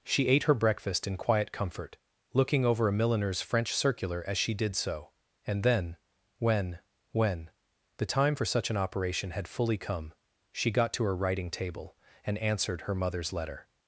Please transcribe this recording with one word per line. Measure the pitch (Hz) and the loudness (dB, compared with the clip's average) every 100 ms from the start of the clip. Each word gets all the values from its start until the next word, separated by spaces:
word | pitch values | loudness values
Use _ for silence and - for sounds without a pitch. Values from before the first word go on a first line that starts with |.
She | - - 123 | 0 0 4
ate | 143 | 4
her | - | 4
breakfast | 131 110 104 - - - | 4 4 2 -2 -2 -2
in | 95 | -2
quiet | - 110 104 | 2 2 0
comfort, | - 95 - 82 - _ _ _ | -4 -4 -4 -10 -14 _ _ _
looking | 127 131 139 | 2 2 4
over | 123 117 107 | 4 4 4
a | |
milliner's | 101 117 113 101 92 | 4 4 2 0 -2
French | - 117 117 | 0 0 0
circular | - 139 123 92 87 85 | 0 0 0 -4 -4 -2
as | 98 | -2
she | - | -2
did | 104 110 | 0 0
so; | 95 95 78 73 _ _ _ | -2 -4 -6 -8 _ _ _
and | - 101 | -4 2
then, | 117 117 85 85 _ _ _ _ | 2 2 -2 -8 _ _ _ _
when | 117 107 90 87 _ _ _ | 2 2 0 -6 _ _ _
when | 110 110 85 80 _ _ _ _ - | 0 2 0 -8 _ _ _ _ -8
the | |
time | 101 135 143 | -2 2 2
for | 147 | 0
such | 110 120 - | 0 -2 0
an | 107 | -2
operation | 95 98 90 90 95 | -2 -2 -2 -2 -4
had | 95 90 | -6 -6
fully | - 117 110 | -2 0 0
come, | - 90 78 _ _ _ _ | -2 -4 -6 _ _ _ _
she | - 117 | -4 0
got | 110 117 | 2 0
to | - | 0
her | 107 92 | 0 2
writing | 95 95 87 | 0 0 -4
table | - 92 82 85 _ _ - | -4 -6 -6 -14 _ _ -10
and | - 104 | -6 -2
answered | 110 107 - 87 | 0 0 -2 -4
her | - | -4
mother's | 95 92 87 82 | -2 0 -2 -4
letter. | 87 78 71 - _ | -6 -6 -10 -16 _